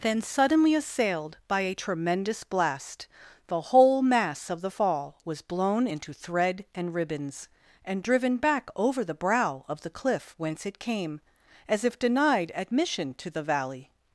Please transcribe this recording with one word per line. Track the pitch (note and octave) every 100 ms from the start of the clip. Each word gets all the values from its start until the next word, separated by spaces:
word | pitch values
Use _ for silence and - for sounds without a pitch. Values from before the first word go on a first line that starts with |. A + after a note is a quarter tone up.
Then, | A3+ A3
suddenly | - - C4+ D#4+ D#4
assailed | D#4 - - G#3+ E3 D#3 - _
by | G3
a | F#3+
tremendous | F#3+ - E3 E3+ F#3 G3 A3
blast, | - F#3+ D#3+ C#3 - - - - - -
the | _ E3+
whole | - C4 C4 C4+
mass | C4 A#3+ F#3 C#3+ -
of | E3+
the | F#3+
fall | - G3+ D3+ C#3+ -
was | - D3+
blown | - F3+ F#3+ G#3+ B3
into | D3+ -
thread | C#3+ - F3 F3+ F#3 -
and | - F3
ribbons, | E3+ D#3+ D3 C#3+ - - _ _ _
and | - F#3+
driven | F#3+ B3+ B3+ B3
back | D4+ C#4+ - -
over | A3+ C4
the | F3+
brow | D3+ F3+ A#3 G3 C3+ -
of | D3+
the | E3
cliff | - C4 G3+ - -
whence | D#3+ - G3+
it | -
came, | A#3+ A3 E3 D3+ _ _ _ - -
as | G#3
if | A#3+ -
denied | B3 B3+ D4+ A#3 E3
admission | - F#3+ B3 F4 - C#3+
to | B2+ F#3
the | D#3+
Valley. | D3+ C#3+ C3 C3 C3 _ _